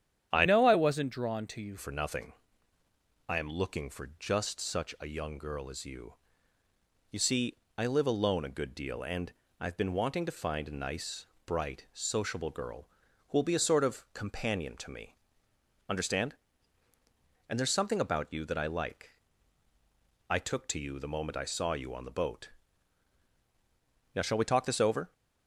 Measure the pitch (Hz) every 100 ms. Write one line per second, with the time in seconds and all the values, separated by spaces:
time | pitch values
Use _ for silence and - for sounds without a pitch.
0 | _ _ _ 160 170 214 247 196 151 147
1 | 139 127 120 110 107 - 104 95 - 71
2 | 76 65 55 - _ _ _ _ _ _
3 | _ _ - 82 76 82 92 82 71 -
4 | 69 78 - 101 - - - 87 80 -
5 | 76 78 78 73 73 73 67 65 69 62
6 | 58 - _ _ _ _ _ _ _ _
7 | _ 104 - 127 120 - _ - 120 139
8 | 139 107 104 92 71 69 71 67 67 60
9 | 65 90 87 - _ _ 87 87 95 90
10 | 123 175 165 - 87 76 76 71 67 82
11 | - - - _ - 82 73 65 - -
12 | - 110 104 90 82 73 62 57 - _
13 | _ _ _ 143 151 165 - 156 139 -
14 | - - 104 - 117 101 69 58 - 60
15 | 53 _ _ _ _ _ _ _ - 98
16 | - 95 127 - _ _ _ _ _ _
17 | _ _ _ _ - 117 131 - 202 214
18 | 113 80 73 78 78 78 78 82 69 -
19 | - _ _ _ _ _ _ _ _ _
20 | _ _ _ 92 - 131 - 80 69 69
21 | 73 78 78 69 69 - 87 78 64 64
22 | 64 - 80 57 - - _ _ _ _
23 | _ _ _ _ _ _ _ _ _ _
24 | _ - - 110 113 127 - - 110 117
25 | 175 _ _ _